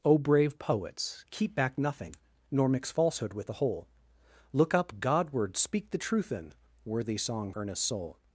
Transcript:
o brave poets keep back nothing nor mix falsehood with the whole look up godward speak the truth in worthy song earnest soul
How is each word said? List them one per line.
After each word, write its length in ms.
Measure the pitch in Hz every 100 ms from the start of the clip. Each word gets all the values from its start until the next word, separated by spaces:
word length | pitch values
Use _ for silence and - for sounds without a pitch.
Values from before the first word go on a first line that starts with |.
o 140 | 147 151
brave 400 | 143 147 147 -
poets 680 | - 113 85 - - - -
keep 240 | - 214
back 240 | - 131 139
nothing 380 | 143 - - - _ _ _
nor 180 | 135 135
mix 200 | 131 -
falsehood 440 | - 165 - 107
with 160 | 104 -
the 60 |
whole 360 | 110 131 85 - _ _ _ _ - _
look 200 | 135 160
up 280 | 180 175 101
godward 560 | 127 156 170 139 101 -
speak 340 | - 208 202
the 60 | 190
truth 340 | - 226 -
in 220 | 104 78 - _ _
worthy 320 | 110 113 113 107
song 340 | - 113 101 98
earnest 280 | 101 90
soul 340 | - 107 82 - _